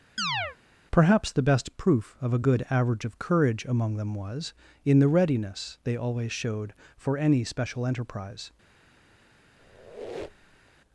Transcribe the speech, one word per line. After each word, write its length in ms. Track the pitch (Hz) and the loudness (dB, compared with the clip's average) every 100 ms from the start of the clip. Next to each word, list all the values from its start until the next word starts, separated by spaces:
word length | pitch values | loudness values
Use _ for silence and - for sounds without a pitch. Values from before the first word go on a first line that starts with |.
| _ - 1077 906 622 494 _ _ _ | _ -8 -4 -4 -6 -10 _ _ _
Perhaps 420 | - 165 214 - | 4 6 4 2
the 100 | - | 0
best 340 | 139 135 - - | 2 2 0 -2
proof 380 | 190 127 - _ | 2 2 0 _
of 140 | 123 | -2
a 60 | 120 | 0
good 260 | 127 123 - | 2 0 0
average 340 | 131 123 113 | 0 0 -2
of 140 | 117 - | -6 -10
courage 480 | - 175 139 107 - | 0 2 2 0 -2
among 320 | 120 113 107 | -2 0 -4
them 160 | 104 | -6
was 400 | 101 98 127 165 _ - _ 143 | -6 -8 -10 -10 _ -20 _ 4
in 140 | 139 | 6
the 80 | 139 | 6
readiness 680 | 165 180 123 101 - - - | 4 2 0 -4 -10 -14 -10
they 140 | - 120 | -6 -4
always 340 | 120 120 117 | -4 -4 -6
showed 400 | - 120 107 104 - - _ | -6 -6 -6 -8 -12 -20 _
for 220 | - 139 | -6 0
any 260 | 151 135 | 2 2
special 420 | 113 - 120 123 123 | 0 -6 -6 -4 -4
enterprise. 640 | 123 120 107 98 107 - _ _ _ _ _ _ _ _ _ _ _ _ - - - - - - _ _ _ _ _ _ | -4 -8 -10 -12 -14 -18 _ _ _ _ _ _ _ _ _ _ _ _ -20 -20 -16 -12 -10 -12 _ _ _ _ _ _